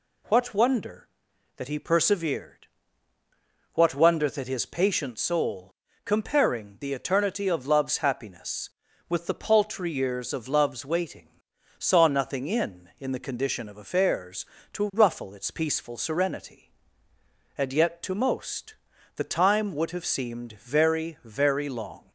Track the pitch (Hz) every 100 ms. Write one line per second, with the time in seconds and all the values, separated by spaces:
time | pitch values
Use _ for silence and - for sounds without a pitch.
0 | _ _ - 233 240 190 247 254 117 90
1 | _ _ _ _ _ _ 127 147 - 165
2 | - 196 160 120 80 _ - _ _ _
3 | _ _ _ _ _ _ _ - 165 135
4 | 165 165 147 143 123 127 - - 196 -
5 | 139 110 - 170 127 98 92 _ _ _
6 | - 220 - 294 208 120 104 101 139 131
7 | - 196 202 - 196 160 127 151 135 -
8 | 143 127 104 90 - - - _ _ _
9 | _ 175 - - - 220 202 - 175 143
10 | 131 123 120 135 113 147 143 123 131 170
11 | 170 - _ _ _ _ _ _ - 175
12 | 160 139 131 131 143 226 139 90 90 _
13 | 135 131 - 120 135 - 107 101 101 180
14 | 190 117 90 95 - - _ - 104 202
15 | 202 - 101 101 - - 160 - - 120
16 | - 160 185 120 - - _ _ _ _
17 | _ _ _ _ _ - 135 139 165 -
18 | - 185 254 151 - - - - _ _
19 | _ - 143 165 190 214 208 147 160 175
20 | - - 123 117 120 107 120 147 160 160
21 | 160 156 113 107 143 139 147 120 101 85
22 | _